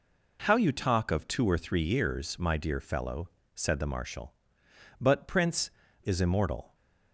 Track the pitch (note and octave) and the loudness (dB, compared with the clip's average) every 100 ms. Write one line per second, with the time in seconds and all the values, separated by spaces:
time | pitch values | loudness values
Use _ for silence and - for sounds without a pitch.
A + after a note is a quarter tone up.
0 | _ _ _ _ - A3+ F#3+ C3 - A2+ | _ _ _ _ 2 4 4 0 2 2
1 | - D#2+ - - A2 E2 - F2+ D#2+ B2+ | 2 -4 -2 0 2 2 0 0 2 0
2 | F#2 B1+ D2+ - E2+ D#2 D#2+ C#2 - C#2+ | 0 -4 -8 -4 -2 0 -2 -4 -4 -6
3 | B1 C2+ F2 _ _ - - D2 D2 B1+ | -4 -8 -10 _ _ -6 -2 -2 -2 -4
4 | A#1+ - A#1+ _ _ _ _ - - - | -8 -10 -14 _ _ _ _ -20 -20 0
5 | B2 C#3 - F#3+ E3+ - - _ _ _ | 2 2 2 2 2 0 -6 _ _ _
6 | - F2+ F2+ F#2+ F#2 A#1+ - _ _ _ | -4 0 2 2 0 -2 -10 _ _ _
7 | _ | _